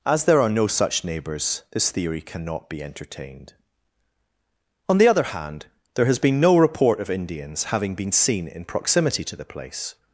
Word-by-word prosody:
As 155 +2 +1
there 160 -5 +6
are 110 - +1
no 110 0 +1
such 105 - 0
neighbours, 80 -3 -4
this - - +1
theory 80 -4 -5
cannot 85 -2 -10
be 75 -2 -10
entertained. 70 -2 -14 1.3
On 190 0 +3
the 225 +3 +8
other 220 - 0
hand, 75 -2 -11 0.3
there 120 - +2
has 130 -1 +2
been 135 0 +1
no 175 +1 +6
report 140 -9 +3
of - - -9
Indians 80 -5 -5
having 100 -4 -4
been 100 -1 -7
seen 95 -4 +3
in 85 +2 -14
proximity - - 0
to - - -8
the - - -13
place. - - -10
95 Hz, 180 wpm, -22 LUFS, 80-130 Hz, 1.3 s, the